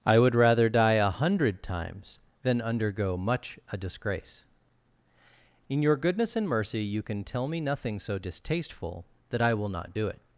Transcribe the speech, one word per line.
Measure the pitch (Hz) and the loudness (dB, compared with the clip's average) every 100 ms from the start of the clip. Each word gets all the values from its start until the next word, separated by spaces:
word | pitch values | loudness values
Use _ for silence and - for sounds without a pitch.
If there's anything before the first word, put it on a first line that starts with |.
I | - 113 | 6 6
would | 123 | 6
rather | 120 117 117 113 | 6 6 6 4
die | 113 110 | 4 4
a | 110 101 | 4 2
hundred | - 160 196 131 92 | 2 0 2 0 0
times | - 90 85 92 - - _ _ | -6 -6 -6 -10 -18 -20 _ _
than | 127 120 | -2 0
undergo | 113 113 107 101 98 90 | -2 -2 -2 0 -2 -2
much | 98 123 - - - | -2 -2 -4 -16 -12
a | 98 | -8
disgrace. | 92 - 107 90 - - _ _ _ _ _ _ _ _ _ _ _ _ _ | -8 -6 -4 -4 -8 -18 _ _ _ _ _ _ _ _ _ _ _ _ _
In | 139 | 0
your | 147 | 2
goodness | 143 160 185 233 | 2 2 0 -2
and | 226 202 | -2 0
mercy | 113 104 113 | 0 0 -4
you | 104 104 | -2 -4
can | - 104 | -4 -6
tell | 98 123 135 | -4 -4 -4
me | 165 | -4
nothing | 143 143 120 104 | -4 -4 -4 -6
so | - 98 | -6 -6
distasteful | 92 - - 170 156 - 85 90 - _ _ | -6 -10 -4 -4 -4 -8 -10 -10 -16 _ _
that | 117 | 0
I | 117 | 0
will | 110 104 | 0 -2
not | 90 82 | -6 -6
do | 107 104 | -4 -4
it." | - _ | -6 _